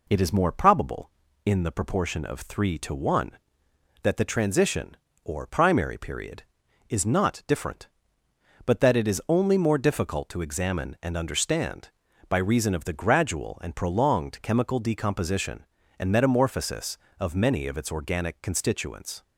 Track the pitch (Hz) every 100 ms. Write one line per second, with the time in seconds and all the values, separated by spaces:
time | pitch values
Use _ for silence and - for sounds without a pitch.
0 | _ 98 90 101 87 - 190 185 - -
1 | - _ _ _ - 98 82 - - 98
2 | 85 82 73 62 - - 101 78 - 71
3 | 92 165 60 - _ _ _ _ _ _
4 | 104 - 110 - 101 101 196 85 50 -
5 | _ _ - 76 65 - 175 147 69 58
6 | - 64 50 - _ _ _ _ _ 110
7 | 104 165 190 - - 147 - - - _
8 | _ _ _ _ _ _ - 113 127 123
9 | 107 95 - 170 196 196 160 151 143 -
10 | 101 73 69 87 78 92 92 90 65 -
11 | 87 85 80 73 - 160 87 50 - _
12 | _ _ - 92 92 120 107 90 - 78
13 | 90 147 165 80 55 - 87 - 90 92
14 | 147 107 69 - - 123 120 127 113 107
15 | 104 98 85 95 - 57 - _ _ _
16 | 95 110 135 123 131 - - 55 - -
17 | _ _ 92 87 120 101 67 69 - 78
18 | 71 87 87 - - 87 - 104 71 52
19 | - - _